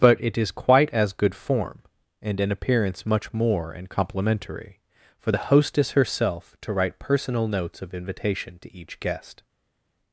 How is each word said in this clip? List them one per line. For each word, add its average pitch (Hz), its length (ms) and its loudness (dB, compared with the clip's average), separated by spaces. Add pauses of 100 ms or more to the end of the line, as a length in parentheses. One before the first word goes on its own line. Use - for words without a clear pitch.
But 120 180 8
it 117 160 -2
is 113 140 0
quite 139 420 4
as 107 220 0
good 101 220 2
form, - 480 -4 (400)
and 104 160 -4
in 101 120 0
appearance 104 540 0
much 107 300 -2
more 107 360 0
and 90 160 -12
complimentary, 95 920 -2 (400)
for - 120 0
the - 220 -2
hostess 147 400 4
herself 101 720 -2
to - 100 -8
write 95 300 -2
personal 123 480 -2
notes 92 320 -4
of 92 120 -10
invitation 90 680 -4
to - 140 -18
each 87 280 -16
guest. - 420 -6 (680)